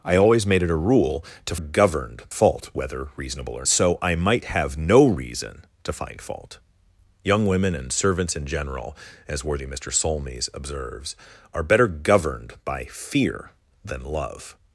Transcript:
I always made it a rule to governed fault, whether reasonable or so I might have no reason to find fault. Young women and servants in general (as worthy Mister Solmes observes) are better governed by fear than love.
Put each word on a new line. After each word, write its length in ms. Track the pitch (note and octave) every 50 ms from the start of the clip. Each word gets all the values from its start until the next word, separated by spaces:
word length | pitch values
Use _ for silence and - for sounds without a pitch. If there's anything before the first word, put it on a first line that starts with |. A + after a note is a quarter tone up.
| _
I 120 | E2 F2+
always 320 | F#2 G2 A2 A#2 A#2 G2+
made 160 | G#2 F#2+ F#2 F2
it 80 | E2
a 40 | E2+
rule 480 | D#2 D#2+ G#2+ C3+ A#2+ D2 C2 - C#2+ - - - - _
to 100 | - -
governed 680 | E2 D#2+ D2 D2 G#2 G2+ F#2+ D#2 D2 B1+ A1+ A#1 A#1 - -
fault, 420 | - - A2 F#2 - - - -
whether 360 | _ - C2+ C2+ C2 C2 C2 C#2 -
reasonable 380 | - C2+ C2 C2+ C#2+ C2 B1 A#1
or 120 | A#1+ C2
so 300 | - - - F#2 F2+ E2+ -
I 140 | - F2+ E2+
might 300 | E2 F2 G2 A#2+ - -
have 320 | - - E2+ D2+ - C2+
no 280 | D2+ D#2+ E2 G#2+ C3 D3+
reason 580 | C3 F#2+ C2+ B1+ A#1+ A#1 - B1 G#1 - - - _ _ _ _
to 80 | -
find 300 | D2+ - - - - -
fault. 380 | - - - - - - - - _ _ _ _ _ _ _ _ _ _ _ _ _
Young 220 | F2 G2+ G#2+ G#2+
women 280 | G2 F#2 F#2 G2 F#2+ E2+
and 180 | C2+ B1+ C2
servants 440 | - - - G2 F#2 E2+ F2+ D#2+ -
in 100 | D#2 C#2+
general 500 | C#2 D#2+ D2 D2 C#2 C2 B1+ A#1 - - - - - - - _
(as 180 | - D2 C#2+ D2
worthy 220 | D2+ D2 C#2+ C2+
Mister 240 | C2+ C2+ C2 - -
Solmes 600 | B1+ - - E2 D#2 D2 C#2+ C2 B1 B1 - -
observes) 640 | - - C#2 D2+ C#2+ C#2 B1+ A#1+ - - C#2+ - - - - - - - _ - -
are 80 | E2+
better 260 | E2+ D#2 A2 G#2+ G#2 G2
governed 680 | E2 D2+ D2+ G#2 G2+ G2+ D#2+ D2+ C2 A1+ A1+ A#1 - - _
by 180 | C#2 C#2 C2 A#1+
fear 680 | - - - - - - C#3+ B2 D#2 - - - - _ _ _ _ _ _
than 220 | _ - C#2 C2 B1
love. 540 | C#2 D2+ D#2 C#2 G1+ G1+ - - - - _ _ _